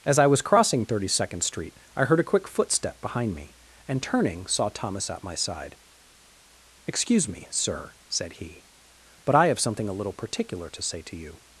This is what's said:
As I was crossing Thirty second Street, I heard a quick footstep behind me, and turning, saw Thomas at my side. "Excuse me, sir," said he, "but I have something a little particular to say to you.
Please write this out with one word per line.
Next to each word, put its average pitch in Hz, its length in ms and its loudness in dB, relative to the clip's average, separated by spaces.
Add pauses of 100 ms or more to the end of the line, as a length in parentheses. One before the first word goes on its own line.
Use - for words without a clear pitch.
As 143 140 4
I 143 80 8
was 143 160 6
crossing 202 440 4
Thirty 101 220 -2
second 90 360 -2
Street, - 340 -6 (180)
I 139 100 2
heard 160 140 4
a 170 40 2
quick 196 240 2
footstep - 540 -2
behind 110 340 -2
me, 73 200 -14 (320)
and 131 140 -2
turning, 95 460 0
saw 107 220 0
Thomas 98 420 -6
at 82 120 -10
my 90 120 -8
side. 76 420 -6 (1080)
"Excuse 190 400 2
me, 92 240 -12
sir," - 420 -4 (160)
said - 240 -4
he, - 320 -14 (600)
"but 135 100 4
I 165 120 8
have 131 120 2
something 110 280 -2
a 98 60 -4
little 98 200 -4
particular 90 580 -6
to - 100 -12
say 82 220 -6
to - 120 -14
you. 80 260 -14 (180)